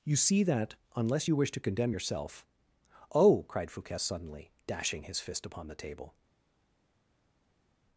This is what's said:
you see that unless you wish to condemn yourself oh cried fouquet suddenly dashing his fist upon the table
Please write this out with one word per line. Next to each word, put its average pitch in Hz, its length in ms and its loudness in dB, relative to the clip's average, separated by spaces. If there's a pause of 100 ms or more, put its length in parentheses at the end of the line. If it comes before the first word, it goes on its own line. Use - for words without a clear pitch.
you 151 120 2
see 196 280 4
that 127 320 2 (200)
unless 123 340 2
you 160 80 4
wish 139 160 2
to - 80 -8
condemn 120 320 0
yourself 87 560 -4 (680)
oh 185 300 8
cried 90 260 -6
fouquet 92 260 -8
suddenly 80 560 -6 (160)
dashing 82 380 -6
his - 160 -8
fist - 260 -8
upon 82 220 -12
the 76 100 -14
table 69 380 -12 (1800)